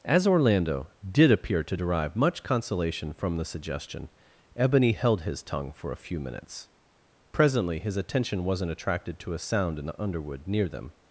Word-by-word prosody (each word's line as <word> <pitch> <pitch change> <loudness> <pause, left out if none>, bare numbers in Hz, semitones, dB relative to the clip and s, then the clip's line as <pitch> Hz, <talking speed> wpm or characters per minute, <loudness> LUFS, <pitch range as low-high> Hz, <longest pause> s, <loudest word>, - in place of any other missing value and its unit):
As 180 +8 +4
Orlando 100 - +4 0.2
did 155 +10 +8
appear 85 -7 +2
to 95 - -4
derive 85 -2 -1
much 145 +10 +2
consolation 90 - -2
from 85 +1 -3
the 80 - -2
suggestion, 80 -1 -8 0.5
Ebony 125 -1 +5
held 110 -6 +2
his - - -5
tongue 70 0 -6
for - - -9
a - - -7
few 85 -4 -7
minutes. 65 -3 -10 0.6
Presently 120 - +3
his 100 0 -5
attention 100 -2 -1
wasn't 95 -2 -1
attracted 80 - -4
to - - -7
a - - -4
sound 90 -8 -1
in 75 - -8
the 85 - -8
underwood 75 -8 -6
near 100 -2 0
them. - - -11
95 Hz, 175 wpm, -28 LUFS, 80-120 Hz, 0.6 s, did